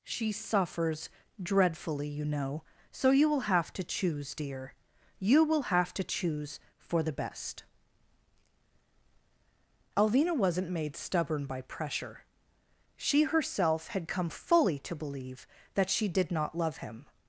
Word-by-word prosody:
She 225 -2 -2
suffers 175 -7 -1 0.3
dreadfully, 170 -5 +1
you 150 0 -5
know. 145 0 -3 0.3
So 260 - +3
you 290 +3 +6
will 295 -2 +2
have 180 -7 +2
to 185 - -4
choose, 150 -6 -2
dear. 135 -3 -7 0.5
You 260 +12 +7
will 310 -2 +2
have 180 -3 +2
to 190 - -2
choose 150 -6 -3 0.2
for 165 -2 -1
the 160 - -1
best." - - -6 2.3
Alvina 260 - +4
wasn't 185 - +1
made 155 -5 -3
stubborn 155 -5 -1
by 130 -1 -6
pressure. 145 +3 -6 0.7
She 295 +1 +4
herself 185 - +1
had 195 -8 -4
come 180 -2 -2
fully 245 - +3
to 170 - -7
believe 135 -4 -8 0.3
that 195 -1 +2
she 215 - +2
did 185 0 0
not 155 -1 -1
love 165 -4 -1
him. 115 +6 -11
170 Hz, 135 wpm, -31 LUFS, 150-200 Hz, 2.3 s, You